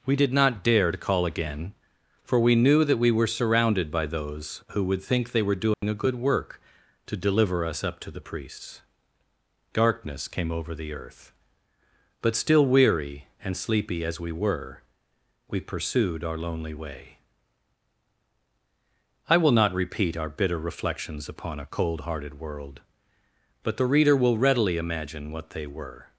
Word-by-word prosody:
We 135 +2 +2
did 140 -2 +2
not 135 -8 +4
dare 110 -7 +4
to - - -2
call 90 -3 0
again, 80 +2 -5 0.5
for 125 - +1
we 120 +1 +6
knew 145 +7 +6
that 145 -5 +2
we 120 0 +5
were 115 0 +3
surrounded 115 -6 +2
by 80 -1 -1
those 75 -1 -7
who 100 -2 -2
would 95 0 -1
think 125 +2 -1
they 115 -2 +3
were 100 -1 0
doing 105 +1 -1
a 105 - -1
good 125 +4 -1
work 130 +3 -1 0.5
to - - -5
deliver 95 -3 +1
us 80 -2 -4
up - - -4
to - - -10
the - - -11
priests. - - -11 0.9
Darkness 110 -11 0
came 80 -2 -4
over 80 0 -5
the 80 -1 -8
earth, 75 - -13 0.9
but 115 -1 +1
still 150 +4 +5
weary 80 - +3
and 95 -1 -4
sleepy 105 -6 -1
as 85 +1 -4
we 85 -1 -5
were, 90 -3 -3 0.7
we - - -3
pursued 90 -10 -1
our 80 -1 -3
lonely 80 -1 -6
way. 75 -2 -12 2.1
I 170 - +8
will 160 -4 +5
not 110 -5 +5
repeat 90 -1 -1
our 80 -1 -4
bitter 85 +2 -1
reflections 75 -2 -5
upon 75 - -8
a 70 - -9
cold 80 +2 -3
hearted 75 -3 -7
world, 70 -5 -10 0.8
but 110 -1 -3
the 130 - +2
reader 145 +2 +6
will 125 -3 +3
readily 115 -8 +3
imagine 80 -3 -5
what 80 0 -9
they 75 -1 -7
were. 70 -3 -12
90 Hz, 165 wpm, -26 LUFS, 80-115 Hz, 2.1 s, I